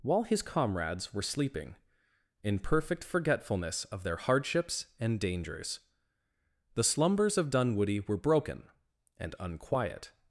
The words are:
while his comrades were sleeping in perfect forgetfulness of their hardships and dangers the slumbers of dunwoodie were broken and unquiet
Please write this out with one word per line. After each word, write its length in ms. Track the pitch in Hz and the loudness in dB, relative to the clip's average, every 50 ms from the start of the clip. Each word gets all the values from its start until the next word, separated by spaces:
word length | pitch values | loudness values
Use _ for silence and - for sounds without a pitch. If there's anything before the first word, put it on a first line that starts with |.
while 220 | - 120 170 214 233 | 0 2 0 0 2
his 180 | - 220 196 | 2 0 0
comrades 720 | - - - 170 139 107 98 87 82 80 87 92 - - - | 0 -2 0 0 2 2 0 0 -2 -2 -4 -6 -8 -6 -4
were 80 | 101 | -4
sleeping 540 | - - - 143 143 135 - 78 76 64 - - _ _ _ _ _ _ _ _ _ _ _ _ - | -4 -2 -2 -2 -2 -2 -2 -6 -8 -8 -14 -18 _ _ _ _ _ _ _ _ _ _ _ _ 0
in 160 | 104 104 95 | 0 0 0
perfect 440 | - - 151 160 - - 175 - - | 4 4 4 4 4 0 -4 -4 -4
forgetfulness 840 | - - 180 160 151 139 - - - 107 92 87 82 - - - | -2 -2 0 2 2 0 0 0 -2 -2 -2 0 -2 -4 -6 -6
of 180 | - - 98 90 | -6 -10 -6 -4
their 140 | 92 85 | -4 -4
hardships 800 | - - - 127 139 139 - - 170 170 - - - - _ _ - | -2 0 2 2 2 2 0 -2 -2 -2 -2 -6 -8 -8 _ _ -4
and 200 | 113 113 113 104 | -2 -2 0 0
dangers 600 | 107 92 90 87 80 78 82 80 - - - - _ _ _ _ _ _ _ _ _ _ _ _ _ _ _ _ _ _ _ | 0 0 0 -2 -4 -6 -8 -10 -8 -10 -10 -10 _ _ _ _ _ _ _ _ _ _ _ _ _ _ _ _ _ _ _
the 100 | 117 117 | 2 2
slumbers 540 | - - 143 151 175 202 202 208 208 196 | 2 4 4 4 4 4 4 2 4 2
of 120 | 196 165 143 | 2 0 2
dunwoodie 580 | 131 127 127 123 110 101 101 101 101 104 98 | 2 2 4 4 2 2 2 2 0 -2 0
were 100 | - 104 | -2 -2
broken 520 | 95 - 143 156 151 - - - - - - _ _ _ _ _ _ _ _ _ | 0 4 4 4 4 4 0 -8 -10 -12 -20 _ _ _ _ _ _ _ _ _
and 180 | - 85 82 - - | -10 -10 -10 -8 -8
unquiet 720 | 95 90 82 80 - - 135 131 113 80 50 - - - _ _ _ _ | -8 -8 -8 -8 -4 -2 0 0 0 -2 -4 -8 -16 -18 _ _ _ _